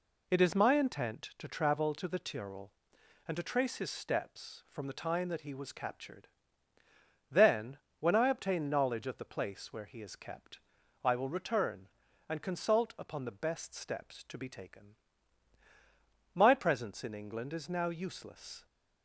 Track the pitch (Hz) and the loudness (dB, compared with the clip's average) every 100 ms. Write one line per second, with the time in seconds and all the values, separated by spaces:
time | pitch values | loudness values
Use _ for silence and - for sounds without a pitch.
0 | _ _ _ 180 180 196 220 294 269 - | _ _ _ 4 4 6 6 6 2 0
1 | 120 110 - - 156 - 151 147 151 147 | -4 -4 -12 -12 -12 0 2 2 0 -2
2 | 175 180 - 139 101 98 98 _ _ _ | -4 -4 -6 -8 -6 -10 -12 _ _ _
3 | _ _ - 160 170 247 262 - 202 - | _ _ -6 -6 -2 0 -2 -4 -6 -8
4 | - 117 - - - - _ - 135 131 | -2 -2 -2 -16 -16 -18 _ -8 -8 -6
5 | 165 170 180 165 147 135 139 - 123 - | -2 -2 -2 -4 -6 -10 -10 -8 -8 -8
6 | - 101 - _ _ _ _ _ _ _ | -16 -16 -20 _ _ _ _ _ _ _
7 | _ _ _ 139 208 113 113 139 _ _ | _ _ _ 8 8 6 -4 -14 _ _
8 | 160 208 262 262 196 180 143 143 131 117 | 4 4 4 2 0 0 2 2 2 0
9 | 131 120 - - 110 95 - 113 104 117 | -4 -6 -8 -2 -4 -4 -10 -10 -10 -10
10 | 101 - - - _ - _ _ _ _ | -12 -12 -12 -12 _ -20 _ _ _ _
11 | 127 123 131 170 - 226 139 95 98 _ | 0 2 0 -4 0 2 2 -2 -16 _
12 | _ _ - 156 - 180 - 220 233 - | _ _ -6 -6 -4 -4 2 2 2 -8
13 | 147 151 123 101 156 165 - - - 113 | -8 -6 -6 -4 -4 -4 -10 -14 -8 -8
14 | - - - 117 127 - 92 - 104 104 | -8 -20 -14 -10 -10 -10 -14 -16 -20 _
15 | _ _ _ _ _ _ _ - _ _ | _ _ _ _ _ _ _ -20 _ _
16 | _ _ _ 175 214 269 175 123 113 - | _ _ _ 8 8 8 4 0 -2 -8
17 | 110 104 104 113 131 160 147 175 170 165 | -8 -8 -6 -6 -6 -8 -4 -4 -4 -4
18 | 180 - - - - - _ _ _ _ | -8 -8 -14 -16 -16 -16 _ _ _ _